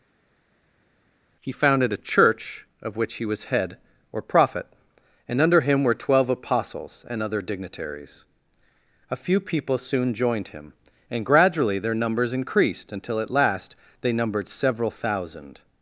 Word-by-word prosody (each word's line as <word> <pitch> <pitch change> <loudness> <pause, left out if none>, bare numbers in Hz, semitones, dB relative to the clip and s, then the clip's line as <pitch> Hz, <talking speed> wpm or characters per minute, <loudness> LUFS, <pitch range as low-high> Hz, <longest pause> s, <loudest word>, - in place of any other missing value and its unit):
He 130 - -7
founded 135 -4 +3
a 100 - -2
Church - - +2 0.2
of 110 -1 -8
which 115 -1 -3
he 115 - -5
was 105 -1 -4
head - - -2 0.3
or - - -5
"prophet" - - +3 0.6
and 125 +5 0
under 170 +1 +7
him 140 -2 +2
were 120 -2 +4
twelve 135 +2 +2
apostles 130 - -3
and 115 -2 -4
other 105 -1 -2
dignitaries. 90 -7 -9 0.9
A - - -3
few 190 +3 +1
people 145 -8 -2
soon 125 -1 -1
joined 115 -3 -1
him 75 -2 -16 0.4
and 115 -3 -4
gradually 150 - +5
their 115 +2 -2
numbers 115 +2 -1
increased 130 -4 0
until 110 +3 -5
at 110 - -4
last 140 +2 +1 0.3
they 125 - +1
numbered 110 -4 -2
several 115 -4 0
thousand. 90 -12 -6
115 Hz, 145 wpm, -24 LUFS, 105-135 Hz, 0.9 s, under